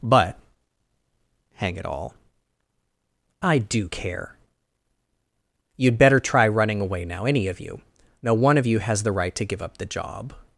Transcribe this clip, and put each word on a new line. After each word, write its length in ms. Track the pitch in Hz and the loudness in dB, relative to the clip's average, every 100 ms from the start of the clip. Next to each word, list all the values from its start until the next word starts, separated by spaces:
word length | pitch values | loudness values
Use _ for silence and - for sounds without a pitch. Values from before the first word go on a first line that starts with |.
But, 340 | 113 123 92 - _ _ _ _ _ _ _ _ _ _ _ | 4 4 4 -6 _ _ _ _ _ _ _ _ _ _ _
hang 220 | _ 98 90 | _ -8 -6
it 80 | - | -8
all, 280 | 71 90 _ _ _ _ _ _ _ _ _ _ _ _ _ | -8 -10 _ _ _ _ _ _ _ _ _ _ _ _ _
I 160 | 185 151 | 0 0
do 300 | 104 113 90 | 0 -4 -4
care! 500 | - 95 87 - _ _ _ _ _ _ _ _ _ _ _ _ _ _ - | -8 -8 -8 -12 _ _ _ _ _ _ _ _ _ _ _ _ _ _ 0
You'd 220 | 127 117 | 0 6
better 200 | 135 135 | 6 6
try 260 | - 131 110 | 2 2 4
running 340 | 107 107 104 | 2 0 -2
away 240 | 95 92 | -4 -6
now, 200 | 87 87 | -8 -4
any 220 | 117 143 95 | -2 0 -2
of 120 | 87 | -6
you! 200 | - - _ _ _ _ | -12 -14 _ _ _ _
No 100 | 117 | 0
one 240 | 113 135 147 | 2 4 4
of 100 | 120 | 2
you 120 | 113 | 0
has 240 | 101 104 | 0 -2
the 100 | 107 | -2
right 220 | 95 90 | -2 -4
to 100 | - | -4
give 180 | 113 95 | -6 -6
up 140 | 82 - | -8 -10
the 80 | |
job! 480 | 98 - - 95 127 - - | -10 -8 -10 -12 -14 -16 -20